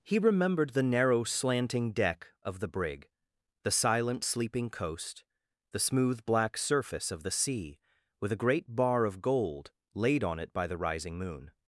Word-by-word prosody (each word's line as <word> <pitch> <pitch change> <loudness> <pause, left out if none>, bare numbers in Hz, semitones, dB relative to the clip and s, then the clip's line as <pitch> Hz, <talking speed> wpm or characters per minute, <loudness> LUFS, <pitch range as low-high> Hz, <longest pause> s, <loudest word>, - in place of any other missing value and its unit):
He 215 +2 +2
remembered 185 -8 +3
the 135 +1 +2
narrow 125 -1 +4
slanting 125 -1 0
deck - - 0
of 95 -1 -8
the - - -4
brig, 70 0 -5 0.5
the - - -1
silent 120 +3 +3
sleeping 120 0 -1
coast, 80 -4 -7 0.5
the - - +2
smooth 130 -3 +2
black 115 -1 +2
surface 140 -8 0
of 85 -5 -9
the 95 - -5
sea 100 - -1 0.4
with 105 +2 -3
a 115 - -3
great 125 -1 +1
bar 125 -2 +3
of 95 -3 -3
gold 130 - -1 0.2
laid 125 +8 +2
on 85 -1 -2
it - - -10
by 90 -2 -2
the 90 - -6
rising 85 0 -4
moon. 80 -7 -9
115 Hz, 170 wpm, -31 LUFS, 95-130 Hz, 0.5 s, narrow